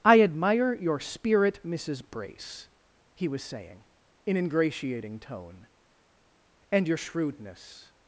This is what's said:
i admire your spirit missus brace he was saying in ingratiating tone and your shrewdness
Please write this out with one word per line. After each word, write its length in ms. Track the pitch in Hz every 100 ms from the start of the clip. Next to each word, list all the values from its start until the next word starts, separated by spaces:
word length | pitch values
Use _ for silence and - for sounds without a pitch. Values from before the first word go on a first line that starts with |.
i 180 | 208 226
admire 520 | 202 156 185 226 254
your 260 | 240 170 147
spirit 640 | - - 226 214 202 196
missus 380 | 170 165 - 135
brace 680 | - 113 98 95 - - - _ _ _ _
he 140 | - 170
was 160 | 135
saying 400 | - 120 85 95 _ _ _ _
in 100 | -
ingratiating 840 | 190 180 160 160 - 135 120 107 110
tone 480 | - 110 87 90 113 _ _ _ _ _ _ _ _ _ _
and 160 | 196 165
your 100 |
shrewdness 960 | 160 - 170 151 139 104 90 - - - _